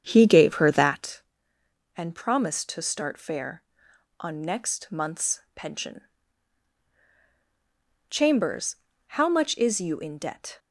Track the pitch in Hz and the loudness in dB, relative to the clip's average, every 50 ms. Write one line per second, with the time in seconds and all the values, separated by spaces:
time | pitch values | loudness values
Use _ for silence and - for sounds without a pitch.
0 | _ - - 226 226 208 - 160 151 - - - 165 151 147 - 139 143 139 - | _ 6 8 8 8 10 10 8 8 6 4 2 2 2 4 4 2 2 0 -4
1 | - - - - _ _ _ _ _ _ _ _ _ _ _ _ _ _ _ - | -12 -16 -16 -16 _ _ _ _ _ _ _ _ _ _ _ _ _ _ _ -10
2 | 170 170 165 - - 233 240 277 233 160 151 - - - - 170 160 - - - | -8 -8 -10 -8 -4 -2 0 0 0 -2 -4 -6 -8 -8 -10 -8 -8 -8 -6 -6
3 | 151 143 - - - - 160 143 131 131 165 165 _ _ _ _ _ _ _ _ | -6 -8 -8 -10 -10 -8 -8 -6 -8 -10 -12 -16 _ _ _ _ _ _ _ _
4 | _ _ _ _ - 170 156 151 156 165 185 247 - - - - - - 190 160 | _ _ _ _ -10 -10 -8 -8 -6 -6 -6 -6 -6 -8 -8 -8 -10 -10 -6 -6
5 | 151 156 165 - - - - - _ _ _ - - 156 147 - - - - - | -4 -6 -4 -6 -6 -6 -6 -6 _ _ _ -14 -14 -12 -10 -10 -12 -12 -14 -16
6 | _ _ _ _ _ _ _ _ _ _ _ _ _ _ _ _ _ _ _ _ | _ _ _ _ _ _ _ _ _ _ _ _ _ _ _ _ _ _ _ _
7 | _ _ _ _ _ _ _ _ _ _ _ _ _ _ _ _ _ _ _ _ | _ _ _ _ _ _ _ _ _ _ _ _ _ _ _ _ _ _ _ _
8 | _ _ - - 294 302 302 233 175 143 - - - - - _ _ _ _ _ | _ _ -2 2 2 4 4 2 0 -2 -4 -6 -8 -10 -10 _ _ _ _ _
9 | _ _ - - 302 339 339 330 302 - - - 233 240 214 - 185 165 156 - | _ _ -2 -2 0 2 2 0 0 -2 0 0 0 0 0 -2 -4 -4 -6 -6
10 | - 156 151 147 - - - - - - - - _ _ | -8 -12 -10 -8 -10 -10 -10 -10 -18 -18 -18 -18 _ _